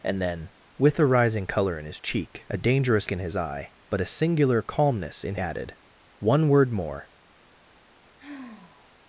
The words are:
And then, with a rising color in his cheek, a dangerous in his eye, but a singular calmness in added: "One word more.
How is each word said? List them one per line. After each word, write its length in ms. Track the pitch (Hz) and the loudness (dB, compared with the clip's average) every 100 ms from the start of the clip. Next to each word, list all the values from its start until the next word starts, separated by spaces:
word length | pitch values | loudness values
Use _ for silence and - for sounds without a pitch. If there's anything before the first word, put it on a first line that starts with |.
And 180 | - 95 | -4 -2
then, 280 | 90 85 80 _ _ - | -4 -4 -12 _ _ 2
with 220 | 143 - | 2 4
a 60 | |
rising 420 | 143 127 117 110 92 | 4 4 4 0 -2
color 300 | - 98 80 | 0 0 -2
in 80 | |
his 140 | 76 - | -8 -10
cheek, 460 | - 117 82 - - | -4 -4 -4 -12 -8
a 80 | 101 | -2
dangerous 520 | 113 135 127 107 - | 2 2 2 2 0
in 80 | 90 | -4
his 180 | 92 92 | -4 -4
eye, 360 | 80 71 69 _ _ | -4 -6 -12 _ _
but 120 | 98 | -2
a 60 | 90 | -2
singular 560 | - 160 165 135 117 | 0 0 2 4 2
calmness 640 | - - 147 113 78 - | 0 0 0 0 -6 -6
in 100 | - 95 | -6 -4
added: 380 | 87 76 - - _ _ _ _ | -4 -6 -10 -14 _ _ _ _
"One 280 | 104 143 156 | 2 4 6
word 220 | 139 131 | 6 4
more. 380 | 110 80 71 - _ _ _ _ _ _ _ _ _ _ _ 285 277 247 202 175 - _ _ | 0 -4 -8 -14 _ _ _ _ _ _ _ _ _ _ _ -18 -16 -16 -20 -20 -20 _ _